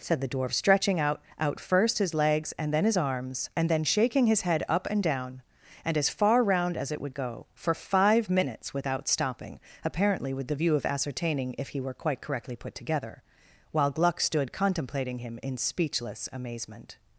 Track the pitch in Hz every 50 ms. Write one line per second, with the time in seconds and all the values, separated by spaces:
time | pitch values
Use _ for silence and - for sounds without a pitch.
0 | - - 170 131 135 123 - 131 131 131 - - - 202 196 196 - 208 190 170
1 | 147 147 151 - _ - - - 156 147 - - - - 185 180 214 226 - -
2 | 202 170 - 156 151 151 151 156 156 - - - 151 151 147 151 180 226 214 190
3 | 151 135 131 127 127 127 131 - - - _ 170 165 160 160 156 156 - - 208
4 | 220 247 - 277 247 220 220 - - 180 170 156 - - 156 180 - - 208 208
5 | 185 165 139 131 127 127 127 131 - _ _ _ _ - - - - 170 156 151
6 | 139 - - - 214 208 233 254 240 202 190 180 175 175 170 104 139 131 156 -
7 | - 143 131 - 131 123 117 117 - _ _ - - 175 160 - - - - 190
8 | 190 208 220 233 214 175 180 185 160 135 110 - - - - 139 135 135 131 135
9 | - - - - 147 131 123 - - 98 - - - - - - - 160 - 160
10 | 196 208 190 - - 135 135 131 131 123 147 135 165 170 151 143 - 147 143 139
11 | - 147 139 - 175 165 151 139 127 127 123 - 135 - - 139 127 135 127 -
12 | - 160 135 - - - 139 120 - - 127 - - 107 - - 120 151 160 143
13 | 120 113 - - _ _ _ _ _ _ - _ _ _ - 156 143 143 135 156
14 | 165 175 165 - - - - 151 139 127 - - 196 196 180 - 135 123 - 139
15 | 131 127 123 123 120 117 117 117 - 135 131 123 - - - - 170 147 - -
16 | 120 113 104 - - - - 127 127 120 120 117 - - 107 113 120 - - _
17 | _ _ _